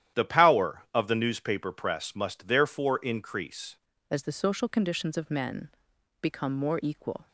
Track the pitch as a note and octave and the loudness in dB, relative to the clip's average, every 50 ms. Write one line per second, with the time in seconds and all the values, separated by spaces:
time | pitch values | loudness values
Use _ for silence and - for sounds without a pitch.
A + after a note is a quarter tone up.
0 | _ _ _ A#2 A2+ - - D#3 F3 E3 C#3+ G#2+ F#2 D#2 - - - _ - A#2+ | _ _ _ -2 -2 2 6 8 8 10 8 6 2 0 -2 -8 -20 _ 0 0
1 | G#2 G2 A2+ A2+ A2+ A#2+ A2+ - _ - G#2 F#2+ - F#2+ F2 - - F#2+ E2 D#2 | 2 2 0 2 2 0 -2 -2 _ -4 -4 -2 -4 -8 -8 -4 -2 -2 -2 -2
2 | - - - G2+ G2+ F#2 - - - F#2 B2 C3+ D3 C#3+ - - C#3 C#3 C3 - | -6 -10 -4 -4 -4 -4 -6 -12 -4 0 2 2 2 2 0 -4 -2 0 0 0
3 | - B2 A#2 A2 - - - G#2 E2 - - - - - - _ _ _ _ _ | -2 -4 -4 -4 -8 -8 -8 -8 -8 -8 -12 -14 -16 -16 -16 _ _ _ _ _
4 | _ _ - C#3+ - - D3 - - G3 G3 - B3 A3+ - A#3 G3+ F3 E3+ - | _ _ -6 -4 -4 -6 -6 -2 -2 -2 0 -2 -4 -2 0 0 0 0 -2 -4
5 | - D#3+ D3+ E3+ D#3 _ D3 C#3 C3 G#2+ G2 G2 - - _ _ _ _ _ _ | -6 -4 -4 -4 -4 _ -4 -2 -2 -4 -6 -8 -12 -14 _ _ _ _ _ _
6 | _ _ _ _ - A#2+ - - D3 C3+ C3+ C#3 C#3 D3 E3 D#3+ - D3 D3+ _ | _ _ _ _ -4 -4 -4 -2 -4 -2 -2 -2 0 -2 -2 -2 -2 -4 -6 _
7 | - A#2+ - - - _ | -8 -8 -8 -8 -12 _